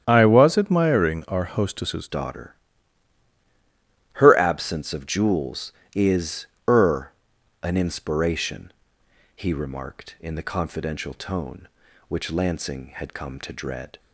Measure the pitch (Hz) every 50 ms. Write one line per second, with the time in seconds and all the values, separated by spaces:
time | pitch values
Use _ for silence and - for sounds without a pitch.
0 | _ - 117 117 113 110 110 123 135 165 - 208 202 - 185 170 165 160 143 107
1 | 87 80 78 80 78 - 95 92 90 - - - 104 95 - - 90 - - 82
2 | 80 - - 73 67 67 65 62 - - _ _ _ _ _ _ _ _ _ _
3 | _ _ _ _ _ _ _ _ _ _ _ _ _ _ _ _ _ _ _ _
4 | _ _ _ - 139 147 - - 90 87 82 73 - - 87 78 73 - - 76
5 | 69 - - 95 107 107 95 80 69 64 67 - - - _ _ _ _ - 101
6 | 101 98 95 90 85 80 - - - _ _ _ _ - 120 117 98 85 73 67
7 | 67 - _ _ _ _ _ _ _ _ _ _ - 87 87 92 87 85 - -
8 | _ - 76 78 82 85 82 76 - - - 50 50 - _ _ _ _ _ _
9 | _ _ _ _ _ _ _ - - 90 80 69 73 67 65 67 65 64 - -
10 | - - - _ - 82 80 78 - - - 92 85 76 - 80 80 78 78 -
11 | - - 67 _ - - 95 90 73 65 65 - - - _ _ _ _ _ _
12 | _ _ 82 82 - - 80 87 92 90 85 76 - - 71 67 64 64 - -
13 | 82 71 _ - 76 69 65 67 - - 65 - - 67 65 64 67 - - -
14 | _ _